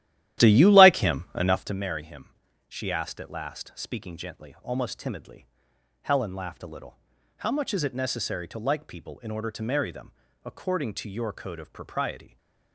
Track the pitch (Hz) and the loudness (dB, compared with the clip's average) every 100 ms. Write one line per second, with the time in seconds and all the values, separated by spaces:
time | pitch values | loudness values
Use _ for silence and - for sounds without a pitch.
0 | _ _ _ - 113 104 196 202 190 - | _ _ _ 4 8 8 10 12 10 10
1 | 92 69 - 85 92 95 - 98 98 78 | 0 0 -6 -2 2 2 0 -6 -4 -6
2 | 78 73 65 _ _ _ _ - 101 85 | -10 -16 -18 _ _ _ _ -8 -4 -4
3 | 80 - 73 82 73 - - - - 117 | -6 -10 -10 -8 -10 -12 -16 -14 -10 -8
4 | 95 82 90 - 73 - 120 127 123 - | -8 -10 -12 -12 -18 -16 -8 -4 -4 -6
5 | 135 82 73 57 _ _ _ _ _ _ | -8 -8 -12 -20 _ _ _ _ _ _
6 | - 143 107 95 90 - 85 76 67 _ | -2 0 0 -6 -10 -10 -14 -14 -16 _
7 | _ _ _ _ 196 285 277 190 143 123 | _ _ _ _ -6 -4 -4 -4 -4 -4
8 | 131 117 - 92 87 113 117 147 - 87 | -6 -6 -6 -6 -8 -6 -2 -4 -6 -14
9 | 78 73 110 110 110 - 110 143 101 71 | -12 -12 -8 -6 -6 -6 -4 -2 -4 -8
10 | 57 _ _ _ 120 - - 180 123 101 | -16 _ _ _ -16 -8 -4 -2 -4 -6
11 | 104 101 110 - 98 80 78 - 80 - | -10 -6 -6 -6 -10 -10 -12 -14 -8 -6
12 | 131 67 65 _ _ _ _ | -6 -8 -16 _ _ _ _